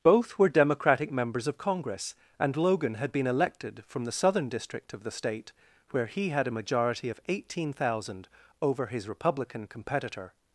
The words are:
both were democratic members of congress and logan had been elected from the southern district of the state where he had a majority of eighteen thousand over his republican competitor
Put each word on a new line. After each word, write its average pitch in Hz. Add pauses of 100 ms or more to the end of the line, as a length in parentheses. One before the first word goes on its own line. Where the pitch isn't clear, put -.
both 220
were 190
democratic 147
members 120
of 147
congress 147 (260)
and 139
logan 160
had 127
been 135
elected 123
from 131
the 120
southern 185
district -
of 101
the 110
state 110 (380)
where 123
he 196
had 143
a 123
majority 120
of 113
eighteen 170
thousand 110 (320)
over 131
his 107
republican 123
competitor 113 (200)